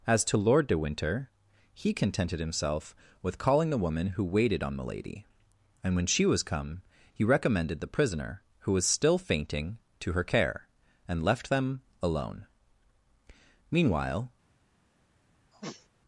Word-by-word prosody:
As 115 -1 +5
to 110 - +3
Lord 115 +9 +5
de 85 - +2
Winter, 80 - -3 0.4
he 210 - -1
contented 90 - -1
himself 80 -2 -3 0.3
with 90 0 -4
calling 145 - +4
the 145 - 0
woman 85 -3 -1
who 100 +2 -2
waited 105 +4 +2
on 70 -1 -4
Milady, 70 - -9 0.6
and 95 -1 0
when 90 0 0
she - - +5
was - - +4
come, 75 +5 -6 0.3
he - - -1
recommended 110 - +2
the - - -6
prisoner, 75 -6 -2 0.2
who - - -2
was 95 -1 +3
still 160 - +5
fainting, 80 - -3 0.2
to 90 - -4
her 90 0 0
care, - - +1 0.4
and 85 -2 -3
left 110 +6 +1
them 135 -1 0 0.2
alone. 80 -7 -3 1.2
Meanwhile 120 - +1
95 Hz, 140 wpm, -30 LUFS, 80-125 Hz, 1.2 s, As